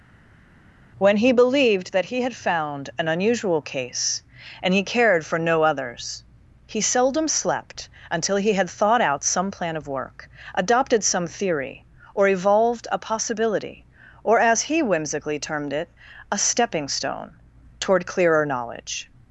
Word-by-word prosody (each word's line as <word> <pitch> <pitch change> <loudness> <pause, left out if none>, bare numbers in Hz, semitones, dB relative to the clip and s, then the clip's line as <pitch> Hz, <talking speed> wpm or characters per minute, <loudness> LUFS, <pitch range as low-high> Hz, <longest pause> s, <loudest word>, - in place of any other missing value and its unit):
When 200 +2 +5
he 255 +5 +5
believed 245 -6 +4
that 185 -2 +1
he 250 +6 -4
had 250 -2 -4
found 145 -4 -3
an 165 -1 -2
unusual 185 -1 0
case 130 -2 -3 0.4
and 185 - +2
he 195 0 +3
cared 215 -9 +3
for 170 - -1
no 165 -1 +1
others 135 - -2 0.4
he 215 - -5
seldom 265 +9 +2
slept 290 - -2 0.2
until 170 +4 0
he 215 +2 +2
had 195 -3 0
thought 220 +6 +2
out 140 -8 0
some 185 +1 +1
plan 170 -5 -6
of 150 -2 -9
work, 135 -2 -9 0.2
adopted 235 +3 +2
some 185 -3 +2
theory, 165 -6 -5 0.3
or 200 -1 +4
evolved 205 +5 +2
a - - -1
possibility, 225 0 -3 0.4
or, 225 +3 +4
as 230 0 +5
he 315 +2 0
whimsically 150 - -2
termed 145 0 -5
it, 155 +4 -5 0.4
a - - -2
"stepping 180 - +1
stone" 135 - -4 0.5
toward 185 -2 +1
clearer 165 -4 +3
knowledge. 125 -5 -6
185 Hz, 145 wpm, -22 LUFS, 155-225 Hz, 0.5 s, When